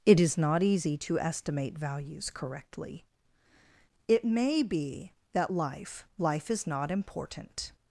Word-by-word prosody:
It 210 -4 +11
is 165 -5 +5
not 165 +2 +3
easy 175 -7 +3
to 165 +3 -1
estimate 155 -2 -3
values 145 0 -5
correctly. - - -10 1.0
It 230 +1 +5
may 255 +7 +3
be 175 - -4 0.2
that 180 +1 +1
life 175 +2 -4
life 155 +2 0
is 220 -3 0
not 145 0 -2
important. 195 +1 -6
170 Hz, 130 wpm, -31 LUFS, 150-200 Hz, 1.0 s, It